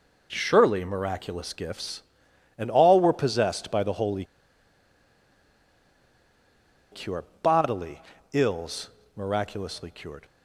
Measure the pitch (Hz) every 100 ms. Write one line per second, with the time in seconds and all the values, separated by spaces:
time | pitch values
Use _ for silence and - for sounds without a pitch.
0 | _ _ _ - - 196 208 98 90 98
1 | 95 95 - 87 - - 82 90 - -
2 | _ _ _ _ _ - 113 120 170 190
3 | 170 - 135 113 101 - - 107 101 98
4 | 104 98 92 _ _ _ _ _ _ _
5 | _ _ _ _ _ _ _ _ _ _
6 | _ _ _ _ _ _ _ _ _ -
7 | - 87 - _ 165 165 147 101 82 71
8 | - - _ 143 123 85 82 - - _
9 | _ - 98 104 104 107 90 - 85 -
10 | 85 71 _ _